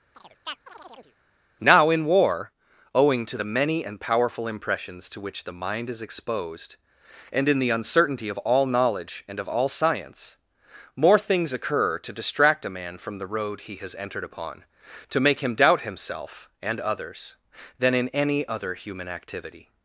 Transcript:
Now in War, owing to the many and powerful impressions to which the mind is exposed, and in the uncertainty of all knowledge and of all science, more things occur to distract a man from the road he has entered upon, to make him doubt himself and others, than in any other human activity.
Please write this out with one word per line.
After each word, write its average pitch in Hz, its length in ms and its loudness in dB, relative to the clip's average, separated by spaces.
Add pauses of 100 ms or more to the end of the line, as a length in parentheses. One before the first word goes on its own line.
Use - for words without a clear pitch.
(1600)
Now 156 300 8
in 160 160 2
War, 127 460 4 (420)
owing 127 320 6
to 113 120 -8
the 104 80 -4
many 143 400 0
and 101 140 -10
powerful 117 480 0
impressions 98 640 -6
to 104 120 -10
which 98 220 -8
the 90 100 -10
mind 101 340 -6
is 113 140 -8
exposed, 92 760 -8 (560)
and 139 160 2
in 139 120 4
the 127 100 2
uncertainty 117 580 2
of 101 120 -4
all 135 260 2
knowledge 123 600 0
and 101 140 -8
of 95 80 -6
all 127 220 0
science, 113 680 -4 (640)
more 180 200 8
things 175 360 0
occur 110 460 0
to - 120 -12
distract 147 540 2
a 101 40 -4
man 90 280 -10
from 101 220 -8
the 95 60 -6
road 104 360 -4
he 98 140 -12
has 95 200 -10
entered 98 280 -8
upon, - 420 -10 (420)
to 139 120 0
make 139 200 4
him 123 160 -2
doubt 151 260 6
himself - 680 -10 (120)
and 110 160 -4
others, 92 600 -6 (400)
than 127 160 2
in 127 160 0
any 143 380 0
other 101 260 -4
human 92 340 -10
activity. 82 640 -12 (140)